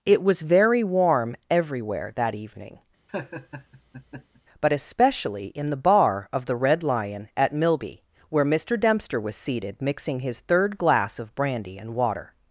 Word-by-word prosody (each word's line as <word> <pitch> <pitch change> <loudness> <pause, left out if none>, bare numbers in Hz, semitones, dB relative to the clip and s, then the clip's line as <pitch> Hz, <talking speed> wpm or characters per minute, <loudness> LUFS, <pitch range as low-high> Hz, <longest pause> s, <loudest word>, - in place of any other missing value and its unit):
It 200 -2 +4
was 190 -3 +3
very 210 +9 +4
warm 165 - +1
everywhere 135 -13 -2
that 115 -2 -1
evening, 105 0 -14 1.8
but 150 0 +3
especially 145 - +2
in 145 +5 -7
the 145 - -3
bar 135 - +3
of 130 -2 -4
the 125 - -2
Red 140 +7 +2
Lion 105 -7 -4
at 135 +1 +2
Milby, 160 +1 -2 0.3
where 145 -2 +2
Mister 160 +11 +1
Dempster 220 - +1
was 105 0 -3
seated 115 -6 -2
mixing 140 0 -1
his 125 -3 -4
third 195 +4 +1
glass 115 - +2
of 115 -1 -12
brandy 120 -9 -4
and 110 +3 -12
water. 120 -4 -3
140 Hz, 150 wpm, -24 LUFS, 115-175 Hz, 1.8 s, It